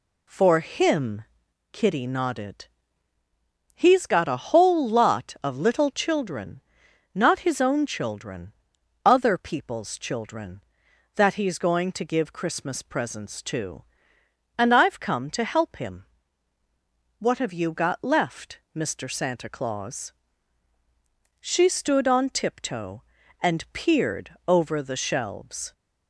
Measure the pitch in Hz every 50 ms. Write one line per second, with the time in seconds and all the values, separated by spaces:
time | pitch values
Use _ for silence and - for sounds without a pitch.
0 | _ _ _ _ _ _ - - 196 185 165 160 156 - - - 370 359 247 160
1 | 135 113 104 104 110 _ _ _ _ _ _ _ _ _ - - - 196 160 139
2 | 123 127 131 131 127 127 117 113 104 101 95 _ - _ _ _ _ _ _ _
3 | _ _ _ _ _ _ _ _ _ _ _ _ _ _ _ _ - 349 370 370
4 | - - 208 170 170 147 127 131 - - - 330 359 370 359 330 277 220 214 233
5 | 233 180 107 113 - - - - - 143 127 131 165 226 240 - 294 285 _ -
6 | - - 320 294 254 196 151 110 95 95 - - _ _ _ _ _ _ _ _
7 | _ _ _ 180 226 277 - - - 349 285 - 254 254 277 294 302 - - -
8 | 139 113 104 104 - 104 92 90 85 104 _ _ _ _ _ _ _ _ _ _
9 | _ 196 240 269 - 240 185 170 - - - 143 - - 120 113 104 - - -
10 | - - 143 117 110 - 110 113 107 95 90 101 _ _ _ _ _ _ _ _
11 | _ _ _ - 208 196 - - 208 190 165 - - 175 170 175 180 185 - -
12 | 175 151 165 160 156 - - - - 165 - - _ 135 131 - - _ - 143
13 | 120 113 - 110 104 98 - - - - - 127 101 92 78 - _ _ _ _
14 | _ _ _ _ _ _ _ _ _ _ _ - 240 233 240 247 320 392 - -
15 | - - 160 120 127 151 - - 233 - - 320 330 _ - - 135 98 90 90
16 | 98 _ _ _ _ _ _ _ _ _ _ _ _ _ _ _ _ _ _ _
17 | _ _ _ _ 202 240 247 - 269 202 175 170 170 165 160 - 170 175 - _
18 | - 254 302 311 202 123 - - - _ - _ _ _ _ 156 156 - - -
19 | - 127 - - 156 135 123 - - 110 - - 131 117 107 104 98 110 151 -
20 | - - _ _ _ _ _ _ _ _ _ _ _ _ _ _ _ _ _ _
21 | _ _ _ _ _ _ _ _ - - - - 349 370 - - - - 277 269
22 | 254 262 254 254 269 262 _ - - 170 _ - - - 139 113 104 92 95 117
23 | _ _ _ _ _ _ _ _ - 180 165 156 - _ _ - - 339 320 262
24 | 165 113 95 92 98 - - _ _ - 180 175 160 - 156 151 139 135 131 -
25 | - - 160 139 117 101 95 101 - 123 - - - - _ _ _ _ _ _
26 | _